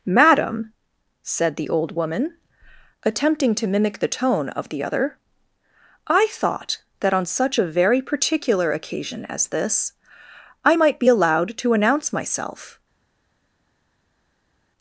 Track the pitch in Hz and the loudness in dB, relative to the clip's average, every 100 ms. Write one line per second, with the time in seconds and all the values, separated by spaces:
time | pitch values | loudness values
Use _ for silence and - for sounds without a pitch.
0 | - 196 311 285 - - 220 _ _ _ | 2 4 6 4 0 -6 -10 _ _ _
1 | _ _ - - 170 147 151 160 160 156 | _ _ -10 -2 -2 -2 -2 -2 -2 -4
2 | 160 170 311 - _ _ - - _ _ | -4 -2 -4 -8 _ _ -20 -20 _ _
3 | 208 214 302 302 262 220 202 196 214 208 | -4 0 0 2 0 0 0 0 0 -2
4 | - - 254 185 139 - - 147 - 139 | -4 -2 0 0 -2 -6 -8 -6 -4 -2
5 | 285 - _ _ _ _ _ _ _ _ | -2 -6 _ _ _ _ _ _ _ _
6 | - 349 427 - 180 170 - - _ _ | 0 2 2 0 -2 -2 -8 -10 _ _
7 | 196 190 180 - 262 247 175 165 185 262 | 0 0 -2 -2 0 0 0 2 4 2
8 | 262 277 - 311 - 190 170 156 - - | 0 -4 -2 -2 0 0 0 -2 -4 -8
9 | - - - - - 156 196 - - _ | -8 -10 -8 -6 -4 -2 -2 -2 -6 _
10 | _ - - - - _ 285 330 311 - | _ -20 -20 -20 -20 _ 2 4 2 4
11 | 247 233 165 160 180 - 240 220 208 294 | 4 4 4 2 0 -2 0 2 2 0
12 | - - - - - - - - _ _ | -2 -6 -6 -8 -8 -10 -18 -20 _ _
13 | _ _ _ _ _ _ _ _ _ _ | _ _ _ _ _ _ _ _ _ _
14 | _ _ _ _ _ _ _ _ | _ _ _ _ _ _ _ _